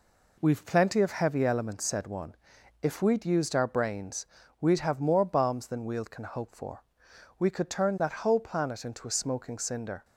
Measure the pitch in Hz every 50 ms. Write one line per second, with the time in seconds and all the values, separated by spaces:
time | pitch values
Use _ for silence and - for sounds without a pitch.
0 | _ _ _ _ _ _ _ _ - 156 147 - - - - 175 185 190 - 214
1 | 196 185 - - 170 156 143 139 135 123 120 120 113 110 101 101 - - - 104
2 | - 101 101 95 82 90 - _ _ _ - - - - _ _ - 151 - -
3 | 190 214 233 226 - 175 175 170 156 - - 135 127 117 - 123 117 110 104 101
4 | 98 95 - - - _ _ - - _ _ _ 147 160 180 170 - 165 143 131
5 | 143 151 165 185 196 190 - 143 131 127 123 123 - - 123 120 113 113 117 117
6 | 113 - - - 110 104 - 127 117 - - - - 98 85 - _ _ _ _
7 | _ _ - - - - _ _ 175 190 - - 170 - - - 190 196 196 185
8 | 170 151 - - - 220 226 226 226 - - 165 151 135 117 - - 120 117 -
9 | - 120 - - - 135 131 123 - - 120 117 - - 123 117 113 107 98 87
10 | _ _ _